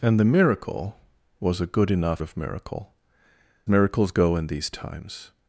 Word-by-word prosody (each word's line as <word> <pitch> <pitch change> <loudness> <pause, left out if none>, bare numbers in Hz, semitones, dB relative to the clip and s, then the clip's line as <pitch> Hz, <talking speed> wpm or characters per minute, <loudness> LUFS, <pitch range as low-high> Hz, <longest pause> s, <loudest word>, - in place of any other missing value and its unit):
And 115 -2 +3
the 105 - +5
miracle 170 - +2 0.4
was 90 0 -1
a 85 - -2
good 100 +3 +1
enough 85 -4 -1
of 80 - -11
miracle, - - -9 0.7
miracles 100 0 +3
go 85 -2 +2
in 80 -1 -4
these 75 -1 -5
times. - - -13
90 Hz, 155 wpm, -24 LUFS, 85-105 Hz, 0.7 s, the